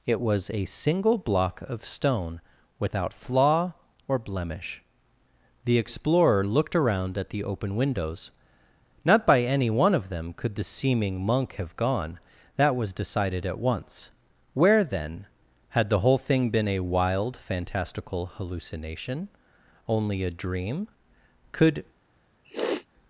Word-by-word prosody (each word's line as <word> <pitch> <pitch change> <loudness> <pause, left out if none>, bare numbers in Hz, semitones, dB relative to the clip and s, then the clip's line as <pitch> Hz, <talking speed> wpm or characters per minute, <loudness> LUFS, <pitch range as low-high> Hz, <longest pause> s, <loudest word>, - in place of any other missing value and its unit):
It 120 0 +1
was 105 -5 0
a 100 -3 -2
single 195 - +2
block 95 - 0
of 120 -4 -8
stone, 90 - -2 0.4
without - - -2
flaw 150 +7 +3 0.3
or 135 -1 +1
blemish. 90 -5 -7 0.8
The 120 0 +4
explorer 150 - +3
looked 150 - +1
around 100 - +1
at 95 - -5
the 105 -1 -4
open 100 0 -5
windows. 115 - -2 0.7
Not 220 +6 +6
by 125 -3 +7
any 125 -2 +2
one 180 - +5
of 100 - -1
them 85 -2 -7
could 115 -4 -4
the 105 - -3
seeming 105 -9 +1
monk 120 +5 0
have 90 -3 -7
gone. 90 -9 -2 0.4
That 140 -2 +4
was 110 -6 -2
decided 95 -2 -2
at - - -4
once. - - -3 0.4
Where 200 +8 +7
then? 85 - -6 0.5
Had 115 -3 +2
the 105 -3 +4
whole 130 +2 +5
thing 130 -3 +1
been 110 -2 +1
a 95 -1 0
wild, 90 +6 0
fantastical 90 0 -5
hallucination? 90 - -7 0.6
Only 105 -4 -1
a 90 - -1
dream? 95 - -5 0.6
Could 160 -1 +4
105 Hz, 135 wpm, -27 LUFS, 95-135 Hz, 0.8 s, by